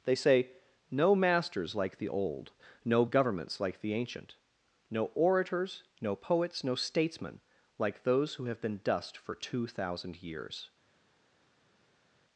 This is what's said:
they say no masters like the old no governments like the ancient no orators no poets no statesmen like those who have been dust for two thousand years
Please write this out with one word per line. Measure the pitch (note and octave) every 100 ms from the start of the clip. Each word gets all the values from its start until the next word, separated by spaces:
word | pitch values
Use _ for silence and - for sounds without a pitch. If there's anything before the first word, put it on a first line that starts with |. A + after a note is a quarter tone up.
they | -
say | B2+ D3+ C3 B2 - _ _ _
no | C3+ E3+
masters | G3 F3+ F3 E3 - E2+
like | G#2+ F#2+ -
the | G2+
old | G2 F#2+ C#2 - _ - -
no | A#2 A#2
governments | A#2+ C3+ B2+ F#2+ - -
like | F#2+ -
the | G#2+
ancient | G#2+ A#2+ - - - _ _ _ _ _
no | A2 G#2+
orators | - E3+ F#3 F#3 F3+ F#3+ - _ _
no | G#3+
poets | G3 - E3+ F3 -
no | C3+ B2+
statesmen | - E3+ D#3+ - D#2+ - _ _ _ -
like | G#2 -
those | B2+ B2+ D3 -
who | B2
have | A#2
been | A2+ G2+
dust | B2 F#2 - -
for | -
two | - - B2+ A#2
thousand | - F#2 F2 F#2 E2+
years | F2+ D#2 A1+ - - _ _ _ _ _ _ _ _ _ _ _ _ _ _ _ _